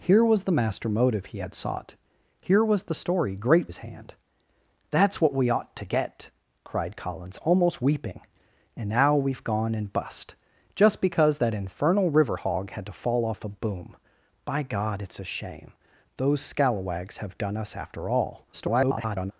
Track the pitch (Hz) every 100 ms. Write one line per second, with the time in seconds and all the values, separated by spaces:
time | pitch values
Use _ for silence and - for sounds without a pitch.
0 | - 208 233 220 185 156 113 - 113 107
1 | 127 110 - 104 101 - 110 107 - -
2 | _ _ _ _ - 196 220 202 - 160
3 | - 180 117 98 113 170 - - - -
4 | 107 - _ _ _ _ _ _ _ 151
5 | 190 - 160 135 123 120 - - 95 127
6 | 127 - - _ _ _ - 104 87 -
7 | 90 85 90 - 156 185 175 - 127 147
8 | 104 - _ _ _ _ _ - 104 113
9 | 139 147 135 123 - 110 113 110 101 -
10 | - - - - _ _ _ - 208 -
11 | 185 - 151 147 117 104 95 - 151 202
12 | 185 147 131 90 98 90 98 - 98 -
13 | 123 120 113 107 104 101 110 92 - -
14 | _ _ _ _ - 143 131 104 107 98
15 | - - 95 - 92 80 78 _ _ _
16 | _ - 135 147 - - 135 104 92 87
17 | 98 - 101 - 98 104 107 - - -
18 | 90 127 98 - _ - 107 117 131 -
19 | 113 98 95